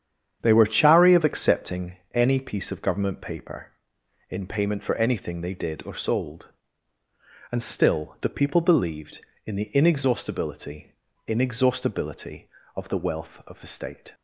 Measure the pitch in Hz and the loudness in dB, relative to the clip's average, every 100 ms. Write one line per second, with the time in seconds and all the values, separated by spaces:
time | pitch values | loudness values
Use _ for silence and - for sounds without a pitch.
0 | _ _ _ _ 120 110 110 - 151 165 | _ _ _ _ 4 6 6 4 6 6
1 | 180 180 156 - - - - 90 87 90 | 6 6 4 2 2 0 -2 -6 -8 -12
2 | _ 120 120 135 127 101 - 92 - 90 | _ 0 2 0 -2 -2 -2 0 -2 0
3 | 98 - - 80 - - - _ _ _ | -2 -4 -8 -10 -8 -12 -14 _ _ _
4 | _ _ _ 101 92 107 101 104 - 95 | _ _ _ -8 -6 -2 -2 -2 -4 -2
5 | 117 117 - 87 85 92 82 78 - 90 | 0 -2 -4 -6 -6 -4 -6 -6 -8 -6
6 | - 113 80 80 - _ _ _ _ _ | -2 -2 -4 -12 -20 _ _ _ _ _
7 | _ _ _ - - 123 - - 135 82 | _ _ _ -20 -6 0 2 4 4 2
8 | 76 - - - 143 175 165 156 98 - | -4 -6 -6 -2 0 2 4 2 2 -4
9 | - - _ _ - 98 107 139 165 143 | -10 -16 _ _ -8 -6 0 2 2 4
10 | 135 120 - 90 80 73 - 76 - _ | 0 0 -4 -4 -6 -6 -10 -10 -16 _
11 | _ _ - 110 127 113 127 - 120 92 | _ _ -4 -2 0 2 2 2 -4 -2
12 | 76 71 - 78 _ _ _ - - 95 | -6 -6 -10 -12 _ _ _ -12 -6 -4
13 | 87 80 - - - 90 - - 69 71 | -2 -4 -10 -18 -20 -12 -4 -4 -4 -10
14 | - - | -16 -16